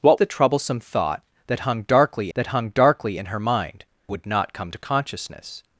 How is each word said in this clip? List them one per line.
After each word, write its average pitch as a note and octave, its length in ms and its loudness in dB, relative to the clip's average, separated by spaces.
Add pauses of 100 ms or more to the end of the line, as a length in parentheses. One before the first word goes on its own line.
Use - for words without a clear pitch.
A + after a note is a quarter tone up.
What - 180 6
the G#3 100 2
troublesome C3+ 540 0
thought E2 420 -4 (260)
that B2+ 140 -4
hung A2+ 220 -4
darkly B2 520 2
that B2 140 -2
hung A#2 220 -4
darkly B2 480 2
in G2 100 -8
her G#2 120 -6
mind G#2+ 440 -4 (240)
would G2+ 180 -10
not G2+ 280 -2
come F2+ 180 -10
to E2+ 80 -14
consciousness? - 840 -6 (160)